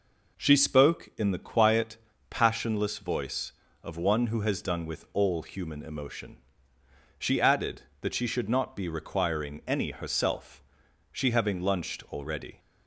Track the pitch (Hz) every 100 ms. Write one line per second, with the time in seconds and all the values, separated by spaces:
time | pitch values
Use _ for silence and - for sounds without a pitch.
0 | _ _ _ _ - 139 - 131 147 165
1 | - - 101 92 - 113 110 113 113 -
2 | _ _ _ - 117 110 117 107 104 -
3 | 87 80 67 - - _ _ _ 85 82
4 | 90 110 120 113 107 95 - 87 82 80
5 | - 101 101 85 - 98 80 76 71 76
6 | 71 - 58 57 _ _ _ _ _ -
7 | _ _ - 131 123 143 71 - - _
8 | 98 - 120 - 104 127 127 - 87 78
9 | - 98 87 78 73 73 - 143 82 -
10 | 76 - 104 60 - - _ _ _ _
11 | _ - 131 117 104 90 95 95 82 -
12 | - 76 71 76 64 - _ _